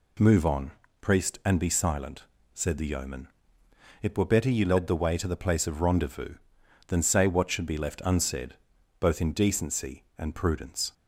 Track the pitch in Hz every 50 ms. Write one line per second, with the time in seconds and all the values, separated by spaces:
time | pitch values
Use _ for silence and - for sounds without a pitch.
0 | _ _ _ - 107 110 110 92 78 82 71 69 69 - - _ _ _ _ _
1 | - - 98 95 87 - - - _ 101 95 82 85 87 - - - 87 76 71
2 | 67 71 76 - - _ _ _ _ _ _ - - 92 78 71 80 73 73 67
3 | 65 67 67 65 67 - _ _ _ _ _ _ _ _ _ _ _ - - _
4 | - 101 - - 95 - 113 113 117 131 123 110 98 90 92 92 87 82 92 80
5 | 85 82 85 85 - 90 87 - - 95 85 80 - 85 78 76 85 87 90 87
6 | 80 71 - - 62 - - - _ _ _ _ _ _ _ _ _ - 92 87
7 | 85 - - 101 95 98 85 90 87 - - - 87 78 78 76 78 73 - -
8 | - 92 92 87 - - - 65 62 64 - _ _ _ _ _ _ _ _ _
9 | 92 85 80 - 85 80 76 - 104 104 - - 85 73 - - - 67 67 -
10 | _ _ _ - 80 78 - - - 85 80 - - 67 - - - - _ _
11 | _